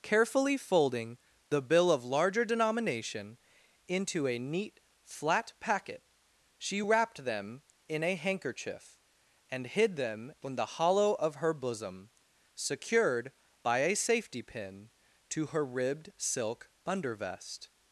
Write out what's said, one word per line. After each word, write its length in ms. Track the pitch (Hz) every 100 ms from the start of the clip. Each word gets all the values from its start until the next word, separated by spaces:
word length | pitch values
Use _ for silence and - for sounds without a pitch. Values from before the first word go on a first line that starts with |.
Carefully 560 | - 214 226 269 277 277
folding 600 | - 180 139 123 113 120 _ _ _
the 120 | 143
bill 300 | 123 165 180
of 120 | 143
larger 420 | 123 139 185 208
denomination 920 | 220 226 220 226 220 117 - 107 101 117 _ _ _ _ -
into 400 | 180 196 175 135
a 120 | 120
neat, 400 | 127 170 208 _ _ _
flat 500 | - - 147 190 - _
packet, 440 | 220 202 - - _ _ _ _ _ _
she 240 | - 196
wrapped 440 | 208 220 226 -
them 380 | 127 107 101 127 _ _ -
in 160 | 156
a 120 | 165 185
handkerchief 840 | 180 190 135 - 107 95 - - _ _ _ _ _
and 160 | 131 123
hid 300 | 196 226 160
them 360 | 120 107 123 -
in 140 | 135 123
the 100 | 110
hollow 480 | - 165 196 208 202
of 200 | 156 143
her 180 | 160
bosom, 560 | 156 123 110 104 92 101 _ _ _ _
secured 760 | - - - - 226 190 123 135 _ _ _
by 160 | 120 123
a 160 | 156 202
safety 460 | - 233 - 123
pin 500 | 107 120 98 98 107 _ _ _ _
to 180 | 160 147
her 180 | 156 139
ribbed 460 | 123 127 151 156 _
silk 540 | - - 110 120 - _ -
undervest. 840 | 196 139 104 95 95 - - - _ _